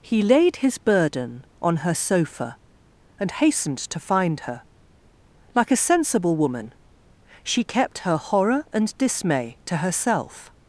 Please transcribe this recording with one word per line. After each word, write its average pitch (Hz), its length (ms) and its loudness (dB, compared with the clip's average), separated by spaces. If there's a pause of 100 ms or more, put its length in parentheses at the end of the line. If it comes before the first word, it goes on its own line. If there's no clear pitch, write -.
He 214 220 0
laid 302 340 4
his 269 220 -2
burden 135 640 0 (160)
on 165 240 0
her 175 80 0
sofa, 147 640 -2 (640)
and 120 120 -4
hastened 285 460 0
to - 220 -10
find 180 420 0
her. 120 220 -10 (920)
Like 233 160 2
a 254 80 4
sensible 233 580 2
woman 123 380 -2 (680)
she - 200 -2
kept - 360 -2
her 170 180 0
horror 208 540 0
and 214 280 -2
dismay 143 640 -2
to 175 140 -4
herself. 180 760 -4 (160)